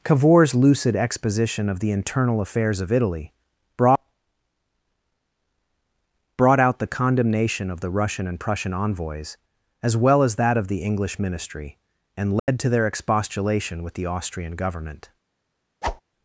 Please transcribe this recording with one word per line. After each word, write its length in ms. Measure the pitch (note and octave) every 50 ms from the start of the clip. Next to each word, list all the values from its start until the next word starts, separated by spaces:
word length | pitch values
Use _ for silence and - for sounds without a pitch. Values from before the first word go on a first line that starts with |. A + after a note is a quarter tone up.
| _
Cavour's 520 | - D#3+ C3 C#3 D#3 E3+ E3+ E3 C#3+ -
lucid 400 | B2 C3 C#3 C#3+ - - B2+ G#2
exposition 720 | G2 A2+ A#2 - - - A2+ G2+ A2 A2+ A2+ - - G#2 G2+
of 100 | G2 F2+
the 120 | A2 G#2+
internal 500 | G2+ G2 F#2+ - - C3+ B2+ A#2+ A#2 A2
affairs 400 | G2 - - A#2 A2+ A2 G#2 F#2
of 100 | F#2+ F2
Italy 420 | A2+ B2+ B2 G2 E2+ D#2+ D#2 - _ _ _ _ _ _ _ _ _
brought 220 | - B2 B2 C3 - _ _ _ _ _ _ _ _ _ _ _ _ _ _ _ _ _ _ _ _ _ _ _ _ _ _ _ _ _ _ _ _ _ _ _ _ _ _ _ _ _ _ _ _ _ _ _
brought 220 | - B2+ C3 C3+ C3
out 200 | B2+ B2+ B2 _
the 80 | A2
condemnation 840 | - - - B2+ B2+ C3 B2 A#2 A2+ G#2+ G#2+ A2+ A2+ - - G2+ F#2
of 120 | F2+ E2+
the 80 | F#2+ F2+
Russian 340 | F2+ G2+ G#2 G#2 - - F#2+
and 140 | F2+ F2 E2+
Prussian 340 | - A2+ G#2 - - G2+ F2+
envoys 640 | F2+ G#2 G#2+ G2+ F2 E2 D#2 D2+ D2+ D#2 - - _ _ _ _ _ _ _ _ _ -
as 120 | A#2+ A2
well 280 | A2+ A#2+ C3+ C#3+ C#3+ C#3
as 120 | B2 G#2
that 220 | - A#2+ A#2+ A#2+
of 100 | A#2 G2
the 160 | F#2+ G2+ F2+ E2
English 340 | G#2 G#2+ G2 G2+ F#2 -
ministry, 600 | - G2+ F#2+ F2+ E2 - - - D2+ D2 C#2 - _ _ _ _ _ _ _ _
and 200 | - G2+ G2+ G2
led 240 | G#2+ _ - C3 A#2+
to 100 | - B2+
their 160 | A#2+ A#2 A2+
expostulation 960 | G#2+ - - - - A2 G#2+ G#2 - - G#2 G2 G#2 G#2+ G#2 - - F2 E2+
with 140 | E2+ E2+ _
the 100 | - F2+
Austrian 500 | E2+ F2+ F2+ - - - F#2 E2+ E2 E2+
government. 560 | F2 F#2+ F#2+ F2 E2 D#2+ D#2 D2+ D2 - _ _ _ _ _ _ _ _ _ _ _ _ _ _ _ - - - - _ _ _ _